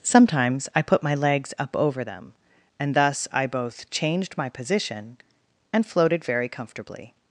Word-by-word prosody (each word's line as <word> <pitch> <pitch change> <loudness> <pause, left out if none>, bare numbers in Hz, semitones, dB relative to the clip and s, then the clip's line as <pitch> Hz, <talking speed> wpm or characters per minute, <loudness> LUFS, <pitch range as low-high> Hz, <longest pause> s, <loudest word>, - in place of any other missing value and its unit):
Sometimes 135 - +5
I - - +4
put 175 +2 +2
my 145 -1 0
legs 140 -1 0
up 135 - -5
over 130 -4 0
them, 110 - -14 0.5
and 140 -1 -2
thus 145 -1 +3
I 135 - +1
both 125 -3 -6
changed 175 +4 -2
my 130 - -4
position 120 - -4 0.5
and 220 +1 +2
floated 170 -5 +2
very 120 0 -1
comfortably. 125 -2 -13
140 Hz, 155 wpm, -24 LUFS, 125-165 Hz, 0.5 s, Sometimes